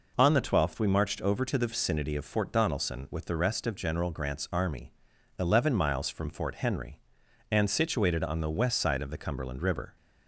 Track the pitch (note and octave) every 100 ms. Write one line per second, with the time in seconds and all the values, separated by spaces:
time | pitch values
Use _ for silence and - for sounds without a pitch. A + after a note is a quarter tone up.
0 | _ - C3+ D3+ - F#2+ D#2+ - G#2+ G2
1 | G#2 - G2+ G#2 C3 B2+ A#2 - - D#2
2 | D2 D2 - A2 F#2 A2+ G#2 C#2+ - B1
3 | C2+ D#2+ - E2 F2+ - A#2+ G2+ E2+ D#2+
4 | F2 D#2+ C#2+ C#2+ - F2 F#2 C2 B1 _
5 | _ _ _ - F2 A2 C#3+ A2+ D2 C2+
6 | C#2 - D2+ - D2 C2 B2 E2+ A#1 -
7 | _ _ _ _ _ G#2+ G#2 - E3 -
8 | F#2+ E2 D#2 D#2+ D#2 D#2 B2 - E2 C2+
9 | C#2 D2+ - C2+ C2 C2 F2 E2 G#1 _
10 | _ _